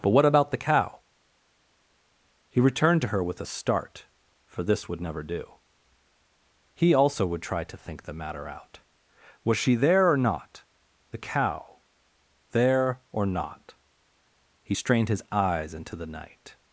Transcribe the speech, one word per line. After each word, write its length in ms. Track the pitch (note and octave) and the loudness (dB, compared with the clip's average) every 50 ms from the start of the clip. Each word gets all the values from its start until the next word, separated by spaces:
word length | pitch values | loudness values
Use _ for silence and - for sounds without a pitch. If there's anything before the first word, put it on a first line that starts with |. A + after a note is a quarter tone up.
But 80 | - G2+ | 2 6
what 160 | G#2+ C3+ D3 | 6 6 6
about 260 | D3 C#3+ D3 C#3+ - | 6 6 4 2 2
the 60 | - | -4
cow? 440 | - - - D3+ C3+ F2+ - - - _ _ _ _ _ _ _ _ _ _ _ _ _ _ _ _ _ _ _ _ _ _ _ _ _ _ _ _ _ | -6 -2 0 2 2 0 -2 -10 -18 _ _ _ _ _ _ _ _ _ _ _ _ _ _ _ _ _ _ _ _ _ _ _ _ _ _ _ _ _
He 120 | _ _ B2 | _ _ 2
returned 420 | B2 C3+ B2+ - D#3 E3 F3 E3 | 2 4 2 2 2 4 4 2
to 60 | C3 G#2 | 0 0
her 140 | A2 G2 F2+ | -2 -2 -2
with 180 | F2 E2+ - | -4 -6 -6
a 40 | E2 | -8
start, 600 | - - - - - A2 F2+ - - _ - - _ _ _ _ _ _ _ _ | -10 -10 -6 -2 -2 -2 -2 -2 -6 _ -20 -20 _ _ _ _ _ _ _ _
for 180 | _ - - F2 | _ -8 -6 0
this 240 | G2 G#2 - - | 0 0 0 0
would 140 | - F2 E2 | -8 -8 -6
never 220 | F2+ E2 D2+ D#2 D#2 | -6 -6 -6 -8 -8
do. 320 | D2+ E2+ E2 - - - _ _ _ _ _ _ _ _ _ _ _ _ _ _ _ _ _ _ _ _ _ _ _ _ | -6 -8 -8 -8 -12 -18 _ _ _ _ _ _ _ _ _ _ _ _ _ _ _ _ _ _ _ _ _ _ _ _
He 200 | - E3 F3 D#3 | 2 4 6 6
also 320 | C3 C#3 C#3+ - - G2 | 6 4 4 2 0 0
would 140 | F2 E2+ E2 | 0 0 -4
try 220 | - - F#2 E2+ E2 | -4 -4 -4 -4 -4
to 120 | - - | -6 -12
think 260 | - - - D#2+ - - | -14 -12 -12 -12 -12 -12
the 100 | - D#2 | -12 -10
matter 340 | D#2+ D#2 D2+ D2+ D2 C#2+ | -10 -10 -10 -10 -10 -10
out. 320 | D2 D2 D2+ - _ - - _ _ _ _ _ _ _ _ - - - _ _ | -12 -12 -14 -16 _ -20 -20 _ _ _ _ _ _ _ _ -20 -20 -20 _ _
Was 140 | A#2 A2+ | -2 -2
she 180 | - - C3 B2 | 0 2 0 2
there 340 | A2+ B2+ D#3+ F3+ F#3+ F#3+ F3+ | 2 4 4 4 4 4 4
or 80 | D3+ | 2
not? 460 | C3+ B2+ A2+ F2+ C#2+ - _ - - _ _ _ _ _ _ _ _ _ _ | 2 2 0 0 -2 -8 _ -20 -20 _ _ _ _ _ _ _ _ _ _
The 60 | - | -12
cow. 600 | A2 - - - C#3+ C3 G2 D#2 D#2 - - - _ _ _ _ _ _ _ _ _ _ _ _ _ _ _ | -12 -10 -4 -2 0 0 0 -2 -6 -12 -16 -20 _ _ _ _ _ _ _ _ _ _ _ _ _ _ _
There 500 | - A#2 B2 C3 C3 C3 C3 C3 B2+ B2+ _ _ | 0 2 2 2 2 2 0 -2 -4 -8 _ _
or 140 | - A2 G2+ | -4 -2 -2
not. 500 | G2 F#2 F2 D2 D2 - - _ - - _ _ _ _ _ _ _ _ _ _ _ _ _ _ _ _ _ | -2 -2 -4 -4 -6 -10 -18 _ -20 -20 _ _ _ _ _ _ _ _ _ _ _ _ _ _ _ _ _
He 120 | _ - | _ -6
strained 360 | G2+ - - - B2 A#2 A2 | -6 -4 0 2 2 2 2
his 140 | G2 G#2+ F#2+ - _ | 0 -2 -4 -4 _
eyes 440 | G2+ G#2 G2 F#2 E2+ D#2+ D#2 D#2 E2+ | -2 0 0 0 0 -2 -4 -6 -10
into 220 | D#2 D#2 - - | -12 -12 -12 -10
the 100 | E2 E2 | -10 -10
night. 500 | D#2+ D#2 D#2 D#2 - - _ _ - - _ _ _ | -12 -12 -12 -14 -16 -20 _ _ -20 -20 _ _ _